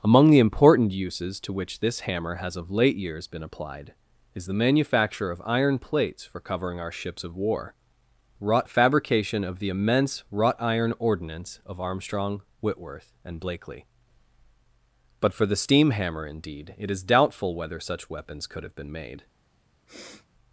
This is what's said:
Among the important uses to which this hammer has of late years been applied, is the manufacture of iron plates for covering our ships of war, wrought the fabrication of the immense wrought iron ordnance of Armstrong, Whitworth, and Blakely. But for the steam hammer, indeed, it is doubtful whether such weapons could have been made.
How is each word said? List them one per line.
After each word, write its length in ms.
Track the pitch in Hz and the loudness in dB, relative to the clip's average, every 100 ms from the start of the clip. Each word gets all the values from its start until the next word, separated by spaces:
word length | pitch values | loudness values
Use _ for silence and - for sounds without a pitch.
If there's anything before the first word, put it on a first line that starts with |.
Among 280 | 110 123 156 | 8 8 10
the 80 | 147 | 8
important 520 | 110 - 156 143 110 | 6 8 8 8 2
uses 480 | 95 92 - 90 98 | 0 -6 -6 -8 -6
to 120 | - | -8
which 260 | 95 92 - | -6 -8 -2
this 220 | 113 - | -4 -2
hammer 340 | - 90 85 | -6 -4 -6
has 200 | 87 92 | -6 -8
of 160 | 90 85 | -8 -6
late 240 | 98 135 | 2 2
years 320 | - 90 78 - | 2 -8 -8 -10
been 160 | 82 | -12
applied, 500 | 78 - 76 71 73 _ _ _ _ | -12 -10 -12 -12 -16 _ _ _ _
is 160 | - 87 | -12 -4
the 60 | |
manufacture 760 | 98 120 147 147 117 107 - 98 | 0 4 4 4 2 0 -2 -6
of 140 | 87 | -6
iron 320 | - 123 139 131 | -2 0 2 0
plates 480 | - 151 113 - | -2 -2 -2 -4
for 140 | - - | -14 -14
covering 400 | - 92 90 87 | -6 -4 -4 -6
our 140 | 85 | -8
ships 320 | - 90 87 | -8 -10 -8
of 100 | 87 | -10
war, 400 | 87 104 87 - _ _ _ _ _ _ _ | -4 -2 -2 -6 _ _ _ _ _ _ _
wrought 260 | 101 113 | 0 0
the 120 | - | 2
fabrication 720 | - 123 147 - 113 101 107 92 | 4 4 4 2 0 0 -4 -4
of 140 | 90 | -4
the 100 | 98 | -4
immense 520 | 92 104 127 139 - _ | 0 2 2 0 -4 _
wrought 260 | 104 117 - | 0 0 2
iron 320 | 117 113 117 - | -2 0 0 0
ordnance 600 | 113 98 82 80 90 - - | 0 0 -4 -10 -14 -16 -14
of 140 | 90 | -8
Armstrong, 600 | 92 92 - 101 101 101 _ _ | -6 -6 -6 -4 -4 -6 _ _
Whitworth, 540 | 107 - 80 73 _ _ | -4 -4 -10 -16 _ _
and 160 | - 85 | -12 -8
Blakely. 460 | 92 87 - 60 _ _ _ _ _ _ _ _ _ _ _ _ _ _ | -8 -8 -12 -16 _ _ _ _ _ _ _ _ _ _ _ _ _ _
But 100 | 104 | -2
for 140 | - 104 | 0 0
the 100 | 101 | 0
steam 360 | - 139 151 | 4 4 6
hammer, 340 | 104 90 80 76 | 2 -4 -6 -10
indeed, 480 | 78 80 73 76 - | -12 -12 -14 -16 -12
it 120 | 101 | -6
is 120 | 98 | -6
doubtful 540 | 90 120 143 - 95 85 | 4 6 6 0 -6 -6
whether 240 | 80 80 | -8 -10
such 300 | - 87 - | -8 -10 -8
weapons 360 | 73 - 76 - | -12 -12 -14 -12
could 180 | 80 | -12
have 120 | - - | -14 -14
been 160 | 73 | -12
made. 300 | 80 65 69 _ _ _ _ _ _ _ - - - _ _ _ | -12 -12 -16 _ _ _ _ _ _ _ -20 -20 -20 _ _ _